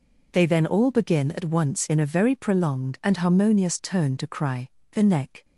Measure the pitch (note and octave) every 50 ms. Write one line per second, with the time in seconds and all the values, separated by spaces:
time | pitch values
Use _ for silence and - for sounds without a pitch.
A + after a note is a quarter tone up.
0 | _ _ _ _ _ _ - F#3 F3 D3+ E3+ E3 D#3+ D#3 - F#3+ A#3+ C4+ - A#3+
1 | G3 - F3+ C#3 C3+ C#3+ D#3+ - - D#3 D#3+ E3+ D#3+ C3+ - - - - D#3 D3+
2 | C#3+ C#3+ D3+ F3 G#3 B3 C4+ _ - A3 F#3+ F#3 F3+ D#3 C3+ C3 C3 C3 C3 -
3 | - G3+ F#3+ E3+ F3 F3+ F3+ F#3 G3+ A3 A3 G3+ F#3 F3 - - - - - F#3+
4 | D#3 C3+ C3 C3 D3+ - - - D#3 C3+ B2+ B2 B2+ - _ _ _ _ - A3
5 | G#3 G#3 F#3 C#3+ C3 - _ - _ _ _